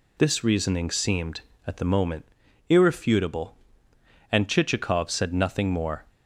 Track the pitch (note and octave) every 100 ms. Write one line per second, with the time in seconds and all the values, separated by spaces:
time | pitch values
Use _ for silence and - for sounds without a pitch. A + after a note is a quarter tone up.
0 | _ - D3+ - A#2 G#2 G2 F2+ E2+ -
1 | - F#2 E2 - - _ - G2 F2 G2
2 | F2 D#2+ - _ _ _ _ E3+ F3+ -
3 | - G#2+ F2 E2 D#2 _ _ _ _ _
4 | _ _ _ G#2+ G2 - E3 A2+ - F2
5 | E2+ - F#2 F2+ F#2+ - G2 F#2 D#2+ D2+
6 | - _